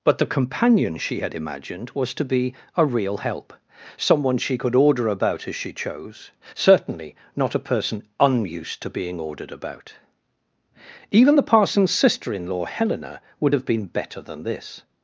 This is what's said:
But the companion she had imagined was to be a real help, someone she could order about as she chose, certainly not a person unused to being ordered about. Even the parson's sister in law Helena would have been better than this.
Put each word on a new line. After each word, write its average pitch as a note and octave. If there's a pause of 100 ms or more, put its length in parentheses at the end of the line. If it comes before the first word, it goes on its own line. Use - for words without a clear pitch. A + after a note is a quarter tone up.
But C#3+
the D3
companion C3+
she -
had F#2
imagined D#2
was C3
to D3
be B2+ (200)
a E3
real G#2
help, G2+ (440)
someone C3+
she B2
could B2
order B2+
about G2
as F#2
she -
chose, - (240)
certainly F2 (180)
not C3+
a B2+
person G#2+ (140)
unused G#2+
to -
being F2+
ordered D2+
about. D2 (1160)
Even B3+
the D#4
parson's G3+
sister -
in F#2
law F2+
Helena E2 (180)
would C#3+
have C3+
been A2
better -
than D#2
this. - (220)